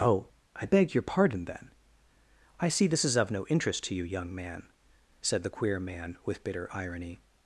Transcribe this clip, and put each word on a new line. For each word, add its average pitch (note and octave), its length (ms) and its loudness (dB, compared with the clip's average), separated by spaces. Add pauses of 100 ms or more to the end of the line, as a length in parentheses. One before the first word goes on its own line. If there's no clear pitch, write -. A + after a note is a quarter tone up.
Oh... G2+ 260 4 (260)
I - 120 -6
beg G3 280 6
your B2 80 4
pardon, A#2 440 2
then..." - 260 -14 (880)
"I F3 80 0
see F#3 180 4
this D#3+ 200 2
is B2+ 100 2
of G#2+ 160 4
no G2+ 160 -2
interest D3+ 380 0
to G2 100 -4
you, F2+ 80 -2
young F2+ 320 -6
man," F2+ 320 -10 (540)
said F#2+ 220 0
the G2 120 -6
queer G2+ 240 -2
man, F2 460 -8
with - 180 -4
bitter F2+ 280 -6
irony. F2 500 -8 (240)